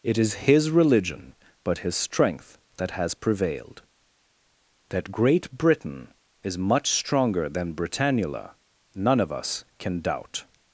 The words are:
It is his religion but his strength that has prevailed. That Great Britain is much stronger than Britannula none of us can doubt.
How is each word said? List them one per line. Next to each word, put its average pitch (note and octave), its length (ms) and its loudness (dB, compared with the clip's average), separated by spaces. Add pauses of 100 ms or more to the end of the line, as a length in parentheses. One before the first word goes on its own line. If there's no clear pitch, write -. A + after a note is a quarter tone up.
It A2 140 0
is A2 280 0
his D3+ 260 6
religion F#2+ 640 2 (280)
but F2+ 160 0
his F2 160 -4
strength - 600 -2 (200)
that F#2 140 -4
has E2+ 220 -4
prevailed. F2+ 720 -4 (1040)
That F#2+ 220 -4
Great C3 400 2
Britain B2 640 -2 (300)
is F#2 140 -6
much G#2 320 0
stronger G#2+ 600 0
than E2+ 240 -4
Britannula E2+ 760 -2 (440)
none A#2 240 2
of E2+ 120 0
us - 320 -8 (140)
can F2 240 -6
doubt. D#2 440 -6 (280)